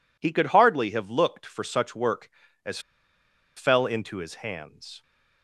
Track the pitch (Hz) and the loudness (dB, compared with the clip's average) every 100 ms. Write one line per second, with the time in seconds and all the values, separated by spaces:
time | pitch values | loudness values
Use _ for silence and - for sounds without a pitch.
0 | _ _ 165 165 147 190 233 151 110 110 | _ _ -2 0 4 6 6 4 -2 -2
1 | 98 123 170 - - - 104 127 120 110 | -4 0 0 -2 -16 -10 -4 -2 -4 -2
2 | 120 101 - _ _ _ - 92 - _ | -2 -2 -8 _ _ _ -10 -10 -14 _
3 | _ _ _ _ _ - - 127 127 113 | _ _ _ _ _ -4 2 2 2 -4
4 | 101 101 82 - 113 87 76 - - - | -6 -10 -10 -12 -12 -12 -14 -20 -20 -20
5 | _ _ _ _ | _ _ _ _